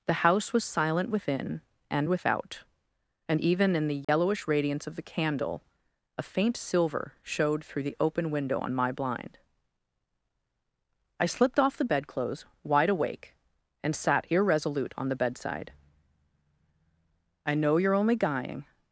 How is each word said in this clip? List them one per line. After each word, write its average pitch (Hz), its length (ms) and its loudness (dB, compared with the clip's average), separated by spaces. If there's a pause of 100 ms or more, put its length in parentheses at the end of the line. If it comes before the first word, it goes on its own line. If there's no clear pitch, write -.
The 165 140 2
house 185 300 4
was 233 120 2
silent 160 460 0
within 156 520 -4 (280)
and 147 200 0
without, - 560 -2 (640)
and 156 140 2
even 180 360 2
in 151 120 0
the 147 80 0
yellowish 160 520 0
radiance 147 400 0
of 160 80 -12
the 156 60 -8
candle 139 600 -2 (580)
a 160 40 -8
faint 226 340 -2
silver - 640 0
showed 151 420 -2
through 139 200 -6
the 143 160 -4
open 160 320 0
window 139 260 -2
on - 160 -4
my 127 180 0
blind. 127 460 -6 (1800)
I 175 80 2
slipped 254 320 2
off 269 180 2
the 277 80 0
bedclothes, 139 580 -2 (200)
wide 147 260 4
awake, - 460 -4 (480)
and 151 120 0
sat - 360 0
irresolute 156 680 0
on 131 120 -2
the 131 60 -2
bedside. 120 580 -4 (1700)
"I 147 80 0
know 151 240 2
you're 190 160 2
only 214 220 2
guying 143 500 -2 (260)